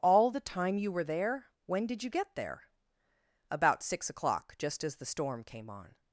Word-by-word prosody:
"All 205 +7 +9
the 280 +2 -3
time 185 -2 0
you 205 0 0
were 175 -2 0
there? 205 - -1
When 195 +5 0
did 245 -1 -4
you 255 - -3
get 390 +6 -2
there?" - - -7 0.8
"About - - +5
six - - -1
o'clock - - -1
just 150 0 -3
as 150 -2 -3
the 135 - -12
storm 135 -5 -3
came 110 0 -13
on." 100 -5 -14
180 Hz, 195 wpm, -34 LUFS, 145-235 Hz, 0.8 s, All